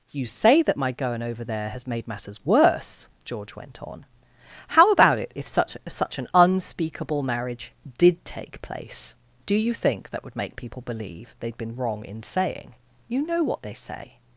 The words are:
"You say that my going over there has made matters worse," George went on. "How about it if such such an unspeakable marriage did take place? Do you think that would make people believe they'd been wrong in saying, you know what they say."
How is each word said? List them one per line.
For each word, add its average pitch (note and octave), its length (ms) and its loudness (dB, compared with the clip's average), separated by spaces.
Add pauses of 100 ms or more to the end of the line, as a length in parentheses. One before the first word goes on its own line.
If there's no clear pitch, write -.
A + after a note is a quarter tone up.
(100)
"You C#3 140 -4
say B3+ 380 8
that - 140 0
my C3 140 -2
going B2 300 -4
over A#2 220 -6
there G#2+ 260 -4
has G#2+ 160 -8
made A#2+ 220 -6
matters G#2+ 380 -8
worse," - 600 2 (160)
George G#2 300 -10
went - 280 -16
on. - 240 -14 (640)
"How G4 240 6
about D#3 260 6
it G#2 160 -6
if - 140 -8
such - 280 0 (120)
such - 300 -2
an B2+ 160 -8
unspeakable F3 880 2
marriage B2 500 -6 (260)
did F3 260 6
take - 380 -10
place? - 520 -4 (320)
Do G3+ 100 2
you A3 180 0
think - 360 -2
that - 140 -8
would - 120 -12
make G#2 200 -6
people B2 260 -12
believe G#2+ 580 -10
they'd A#2 180 -8
been A2+ 180 -8
wrong A2 280 -6
in A2 180 -10
saying, - 520 -4 (340)
you C4+ 180 -2
know E4+ 160 -2
what - 200 -2
they G#2 120 -10
say." - 440 -10 (180)